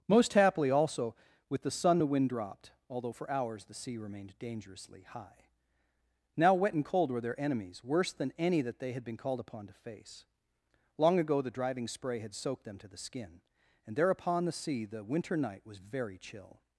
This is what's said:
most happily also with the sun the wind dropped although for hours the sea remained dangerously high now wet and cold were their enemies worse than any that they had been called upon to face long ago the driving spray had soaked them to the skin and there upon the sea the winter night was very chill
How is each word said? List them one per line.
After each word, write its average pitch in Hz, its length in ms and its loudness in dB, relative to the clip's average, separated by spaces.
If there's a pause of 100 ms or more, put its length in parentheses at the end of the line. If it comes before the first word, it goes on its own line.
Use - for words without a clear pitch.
most 233 260 6
happily 185 380 6
also 139 440 2 (340)
with 135 120 -2
the 139 100 -2
sun 175 280 6
the 160 80 4
wind 139 220 2
dropped 113 440 -6 (160)
although 123 240 -4
for - 180 -12
hours 117 360 -4
the 120 80 -18
sea 123 220 -10
remained 101 420 -12
dangerously 98 640 -12
high - 440 -16 (920)
now 175 180 8
wet 190 200 2
and 147 100 2
cold 170 260 2
were 120 100 -2
their 117 180 -4
enemies 117 460 -4
worse 160 280 0
than 135 260 -4
any 165 240 2
that 120 160 -6
they 127 140 -6
had 123 120 -8
been 113 120 -8
called 131 240 -4
upon 107 260 -12
to 98 60 -18
face - 520 -16 (720)
long 170 220 6
ago 151 240 2
the 127 80 -4
driving 127 380 -4
spray 120 320 -6
had 104 140 -12
soaked - 300 -6
them 101 140 -12
to 104 100 -18
the 95 80 -20
skin 92 460 -14 (440)
and 110 100 -6
there 170 140 4
upon 175 340 0
the 165 80 0
sea 127 320 -4
the 104 200 -10
winter 165 320 -2
night 113 300 -4
was 107 120 -16
very 104 400 -8
chill 95 420 -18 (180)